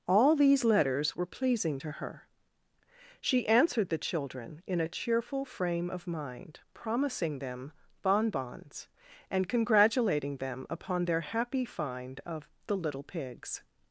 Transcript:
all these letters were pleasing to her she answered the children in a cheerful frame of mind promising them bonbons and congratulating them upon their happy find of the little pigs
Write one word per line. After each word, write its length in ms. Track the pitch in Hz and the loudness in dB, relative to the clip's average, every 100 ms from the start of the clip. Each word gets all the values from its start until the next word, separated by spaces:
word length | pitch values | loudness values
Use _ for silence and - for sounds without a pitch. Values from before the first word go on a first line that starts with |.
| - | 4
all 280 | 190 269 | 6 6
these 280 | 302 285 277 | 6 6 6
letters 520 | 226 208 135 131 151 | 6 4 4 2 -2
were 120 | - 175 | -2 -6
pleasing 520 | - 262 247 160 135 | -2 0 2 0 -2
to 140 | 151 | -6
her 360 | - 156 - _ _ _ _ _ _ _ - - - | -6 -8 -8 _ _ _ _ _ _ _ -20 -20 -8
she 280 | - 254 - | 0 0 4
answered 400 | 226 320 - 190 | 4 4 2 0
the 100 | 156 | -2
children 640 | - 160 139 131 117 156 | -2 -4 -4 -6 -10 -12
in 140 | - 175 | -4 -2
a 100 | 165 | -2
cheerful 540 | - - 233 - 277 | -4 -2 -2 0 -6
frame 460 | 277 - 175 170 175 | -6 -4 -2 0 -2
of 180 | 180 - | -6 -6
mind 520 | 165 143 123 - - _ | -6 -6 -8 -14 -18 _
promising 640 | - 220 240 285 - 160 139 | -10 -4 0 -2 -2 -4 -2
them 340 | 131 123 139 - - _ | -6 -6 -10 -14 -20 _
bonbons 880 | 190 202 220 160 127 - 147 - - _ - - _ | 2 2 2 -2 -4 -10 -14 -18 -18 _ -20 -20 _
and 180 | 190 185 | -2 0
congratulating 880 | 240 226 214 220 262 226 151 143 139 | 0 4 6 6 4 0 0 -2 -4
them 300 | 135 127 - | -6 -6 -6
upon 380 | 165 - 180 175 | -8 -4 -2 0
their 140 | 165 | 0
happy 440 | 143 226 240 262 | -2 -4 -2 -2
find 560 | 247 - 143 127 127 131 | -4 -4 -4 -4 -8 -10
of 240 | - 160 - _ - | -8 -10 -10 _ -4
the 100 | 196 | -2
little 260 | 160 139 | -2 -4
pigs 600 | - 175 127 127 - - _ _ _ | -6 -6 -6 -8 -12 -12 _ _ _